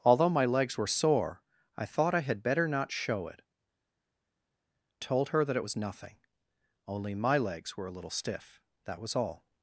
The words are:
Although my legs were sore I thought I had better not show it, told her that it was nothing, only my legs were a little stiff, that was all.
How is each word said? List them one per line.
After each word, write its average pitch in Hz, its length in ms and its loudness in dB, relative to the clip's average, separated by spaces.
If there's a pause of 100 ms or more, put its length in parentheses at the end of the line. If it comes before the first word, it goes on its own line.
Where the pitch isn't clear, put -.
Although 139 260 8
my 147 160 4
legs 127 320 0
were 107 100 -2
sore 104 540 2 (360)
I 110 80 -4
thought 165 300 0
I 170 60 2
had 117 220 -4
better 151 240 2
not 139 240 -2
show 98 360 -4
it, - 140 -14 (1600)
told 135 300 0
her 156 140 2
that 139 120 -2
it 120 80 -2
was - 140 -8
nothing, 101 420 -8 (720)
only 101 260 -6
my 120 240 2
legs 90 400 -4
were 95 80 -6
a 92 60 -8
little 87 180 -10
stiff, - 500 -8 (260)
that 92 140 -8
was 110 160 -8
all. 101 300 -4 (160)